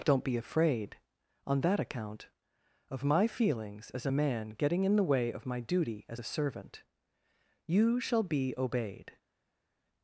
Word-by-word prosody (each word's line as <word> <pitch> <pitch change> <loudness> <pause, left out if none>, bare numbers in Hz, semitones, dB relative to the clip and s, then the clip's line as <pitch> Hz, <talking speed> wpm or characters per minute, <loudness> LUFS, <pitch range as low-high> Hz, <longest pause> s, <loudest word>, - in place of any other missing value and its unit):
Don't 140 -4 +4
be 125 -3 0
afraid, 120 -3 0 0.5
on 140 0 +1
that 190 +6 +3
account, 110 -4 -6 0.6
of 135 0 -7
my 160 +9 +5
feelings 110 - -2
as 125 -1 -7
a 135 - +1
man 135 -6 0
getting 150 - +1
in 205 +2 +4
the 205 - +5
way 130 -8 +2
of 135 - -10
my 125 -1 -3
duty 120 - -1
as 115 0 -8
a - - -7
servant! 145 +3 -4 0.8
You 225 +8 +4
shall 230 -2 +2
be 140 - -1
obeyed. 120 -5 -3
135 Hz, 155 wpm, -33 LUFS, 120-170 Hz, 0.8 s, my